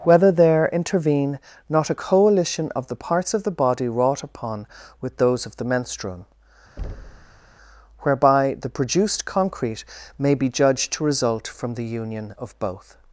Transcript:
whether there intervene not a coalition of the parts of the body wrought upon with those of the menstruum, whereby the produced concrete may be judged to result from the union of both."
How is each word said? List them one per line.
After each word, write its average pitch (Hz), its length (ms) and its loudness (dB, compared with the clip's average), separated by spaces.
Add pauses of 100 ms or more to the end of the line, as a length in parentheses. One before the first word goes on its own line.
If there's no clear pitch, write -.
whether 170 280 6
there 160 380 4
intervene 147 680 0 (280)
not 156 220 0
a 156 60 0
coalition 190 800 2
of 127 120 -4
the 117 80 -6
parts - 380 -2
of 202 100 -2
the 208 80 -2
body 127 360 0
wrought 123 360 0
upon 110 440 -10 (340)
with 131 160 -10
those 123 300 2
of 107 100 -16
the 120 80 -6
menstruum, 113 600 -4 (1800)
whereby 135 600 4
the 123 80 -8
produced 165 560 -2
concrete 185 600 -4 (340)
may 139 160 2
be 131 140 0
judged 135 440 0
to 156 120 -6
result 123 420 -2
from 120 280 -8
the 120 100 -6
union 110 520 -8
of - 220 -14
both." 92 400 -8 (140)